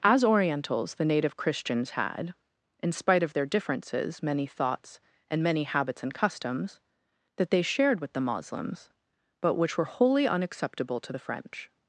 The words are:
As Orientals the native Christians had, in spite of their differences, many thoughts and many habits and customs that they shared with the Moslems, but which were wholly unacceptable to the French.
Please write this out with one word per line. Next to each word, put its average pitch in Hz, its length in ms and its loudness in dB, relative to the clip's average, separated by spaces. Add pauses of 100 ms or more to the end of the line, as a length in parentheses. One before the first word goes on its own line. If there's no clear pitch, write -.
As 247 200 6
Orientals 160 720 2
the 160 100 0
native 151 320 2
Christians 123 540 -2
had, 131 420 -4 (480)
in 175 100 0
spite 180 300 2
of 156 120 -2
their 143 120 0
differences, - 800 -2
many 143 240 0
thoughts - 520 -4 (300)
and 156 140 0
many 165 180 2
habits 147 400 -2
and 131 100 -4
customs 156 680 -4 (560)
that 180 160 -2
they 180 100 4
shared 254 400 2
with 143 120 -8
the 131 80 -2
Moslems, - 680 -4 (520)
but 170 120 2
which 165 240 0
were 165 80 2
wholly 269 420 2
unacceptable 143 720 -2
to - 140 -10
the 131 80 -6
French. - 500 -10 (180)